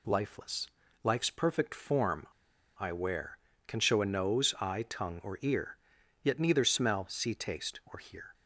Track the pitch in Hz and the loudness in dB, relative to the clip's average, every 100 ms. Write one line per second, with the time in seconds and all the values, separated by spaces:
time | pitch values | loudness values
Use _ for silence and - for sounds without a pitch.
0 | - 101 104 - - - - _ _ _ | 2 0 0 -10 -10 -8 -8 _ _ _
1 | 110 120 - - 165 - 147 - - 143 | 0 2 -2 0 0 2 -2 -6 0 2
2 | 101 78 - _ _ _ _ - 92 87 | 2 0 -6 _ _ _ _ -8 -6 -2
3 | 92 85 - - _ _ - 113 - 110 | 0 -2 -6 -14 _ _ -8 0 4 4
4 | 101 98 95 120 139 - 98 95 117 - | 4 2 2 2 2 0 -4 -4 -6 -6
5 | 92 85 101 95 139 117 - - _ _ | -6 -6 -8 -4 0 0 -2 -12 _ _
6 | _ _ 139 131 165 147 117 - 120 98 | _ _ 0 2 4 4 4 4 2 2
7 | 95 - 120 107 - 82 - - - - | -2 -4 -4 -2 -4 -4 -6 -10 -16 -16
8 | - - - - | -14 -16 -16 -20